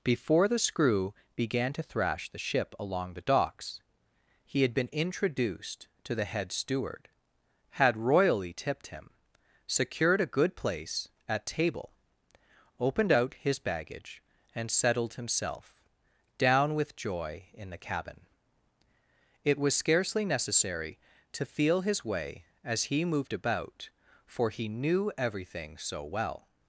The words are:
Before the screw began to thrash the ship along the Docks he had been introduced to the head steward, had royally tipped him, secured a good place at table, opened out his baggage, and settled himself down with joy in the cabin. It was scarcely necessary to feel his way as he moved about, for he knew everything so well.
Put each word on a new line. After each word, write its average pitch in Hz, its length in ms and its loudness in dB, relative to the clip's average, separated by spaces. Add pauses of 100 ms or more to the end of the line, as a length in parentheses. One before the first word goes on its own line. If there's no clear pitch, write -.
Before 156 440 4
the 233 120 0
screw 104 540 2 (220)
began 120 380 -2
to 160 100 -6
thrash 90 460 -2
the - 100 -12
ship - 400 -2
along 92 340 -4
the 90 80 -10
Docks - 600 0 (600)
he 139 200 2
had 123 100 2
been 123 180 -2
introduced 151 960 -2 (160)
to - 100 -4
the 110 120 0
head 101 260 -4
steward, - 560 -4 (640)
had 127 260 4
royally 117 560 4
tipped - 360 -8
him, - 240 -14 (540)
secured 165 540 2
a 185 60 2
good 147 320 0
place 82 500 -4 (220)
at 110 160 -2
table, - 480 -4 (840)
opened 160 360 2
out 127 240 4
his 139 240 -2
baggage, - 640 -8 (320)
and 117 160 -4
settled 117 440 2
himself - 680 -6 (560)
down 135 340 6
with 151 220 -2
joy 87 480 -6 (100)
in 98 160 -12
the 85 80 -12
cabin. - 440 -6 (1200)
It 143 160 2
was 143 160 4
scarcely 190 500 2
necessary 92 720 0 (360)
to 139 120 -2
feel 160 360 2
his 202 220 -2
way 90 420 -4 (180)
as 117 200 -2
he 151 220 0
moved 147 280 0
about, 101 560 -4 (360)
for 113 240 0
he 113 180 -4
knew 165 480 0
everything 90 640 -6
so 78 260 -6
well. 87 460 -4 (180)